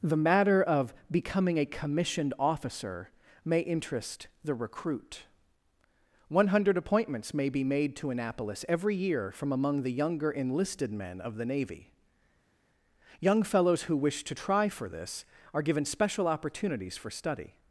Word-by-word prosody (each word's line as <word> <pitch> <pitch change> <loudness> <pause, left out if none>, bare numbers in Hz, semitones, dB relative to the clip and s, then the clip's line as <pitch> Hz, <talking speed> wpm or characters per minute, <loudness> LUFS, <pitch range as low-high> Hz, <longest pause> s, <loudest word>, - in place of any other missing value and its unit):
The 160 -3 +3
matter 190 +4 +6
of 140 -9 +1 0.2
becoming 175 0 +2
a 145 - +3
commissioned 155 0 -1
officer 130 - -2 0.3
may 165 0 +3
interest 160 -8 -4
the - - -1
recruit. - - -6 1.0
One 195 +6 +5
hundred 200 0 +5
appointments 180 - 0
may 140 -1 +1
be 140 0 -1
made 140 +1 +1
to 145 -1 -4
Annapolis 115 -5 -5
every 190 +5 +1
year 180 - -1
from 140 +7 -4
among 140 +1 +1
the 130 - -1
younger 150 +3 0
enlisted 140 - -1
men 95 -3 -8
of 115 +1 -8
the 120 +1 -5
navy. 135 +1 -4 1.3
Young 200 +5 +5
fellows 180 -4 +4
who 160 - +1
wish 145 0 0
to - - -6
try 205 +1 +2
for - - -8
this - - -9 0.3
are 150 - 0
given 150 -1 +1
special 195 +6 +1
opportunities 155 - -3
for - - -10
study. - - -6
150 Hz, 150 wpm, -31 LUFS, 135-180 Hz, 1.3 s, matter